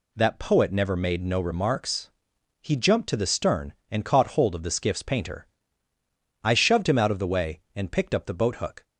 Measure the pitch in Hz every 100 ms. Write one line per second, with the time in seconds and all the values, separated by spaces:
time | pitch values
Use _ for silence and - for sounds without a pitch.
0 | _ - 110 - - 196 95 98 98 90
1 | 90 87 90 92 87 85 104 135 - -
2 | - _ _ _ _ _ - 139 156 208
3 | - 113 95 - 190 92 71 - _ 110
4 | - 135 120 - 117 82 85 - 110 -
5 | - 131 80 - - _ _ _ _ _
6 | _ _ _ _ - 226 - 226 180 131
7 | 107 98 95 92 82 78 _ 101 95 -
8 | 185 98 - 90 117 - 90 - _